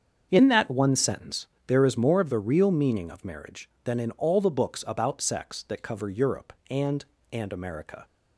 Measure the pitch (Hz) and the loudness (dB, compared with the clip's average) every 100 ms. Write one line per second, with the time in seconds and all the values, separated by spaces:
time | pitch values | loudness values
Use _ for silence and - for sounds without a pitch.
0 | _ _ _ 190 269 220 - 127 139 131 | _ _ _ 6 8 6 2 2 2 4
1 | - - - - - _ - 131 135 120 | 0 -4 -10 -12 -12 _ 0 4 4 4
2 | 123 185 160 120 101 156 196 165 139 107 | 2 2 2 -2 0 2 2 2 0 0
3 | 85 - 95 76 - - - _ - 120 | -6 -12 -12 -12 -14 -18 -20 _ -6 -4
4 | 117 - 156 196 196 131 107 - - 110 | -4 -4 0 2 2 0 -2 -2 -8 -2
5 | 120 165 - 101 - - - 107 - 107 | -2 -2 -6 -6 -8 -16 -10 -10 -8 -6
6 | 104 98 135 78 - - _ 135 143 143 | -6 0 0 0 -10 -20 _ -4 -2 -4
7 | - _ _ 117 101 95 90 78 - - | -8 _ _ -8 -6 -8 -8 -10 -12 -18
8 | - _ _ | -20 _ _